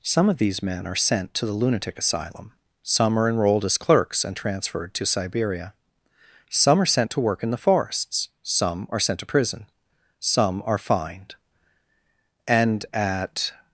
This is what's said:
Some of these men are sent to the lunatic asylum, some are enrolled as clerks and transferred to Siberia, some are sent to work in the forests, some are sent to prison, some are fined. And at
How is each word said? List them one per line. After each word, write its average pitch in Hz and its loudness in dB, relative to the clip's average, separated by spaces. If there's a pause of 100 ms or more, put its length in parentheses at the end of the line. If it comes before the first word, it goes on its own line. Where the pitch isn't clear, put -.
Some 185 2
of 175 0
these 101 0
men 92 -4
are 92 -6
sent - 0
to - -2
the 104 -4
lunatic 113 -2
asylum, - -6 (300)
some 110 2
are 113 2
enrolled 107 2
as 98 0
clerks - 2
and 98 -6
transferred 92 -6
to - -4
Siberia, 95 -4 (760)
some 156 4
are 185 2
sent 117 0
to - -2
work 110 0
in 113 -2
the 123 -2
forests, - 0 (120)
some 90 -2
are 110 -2
sent 95 -2
to - -12
prison, 117 -2 (540)
some 101 0
are 107 2
fined. 90 -2 (1120)
And 113 4
at 95 -4 (220)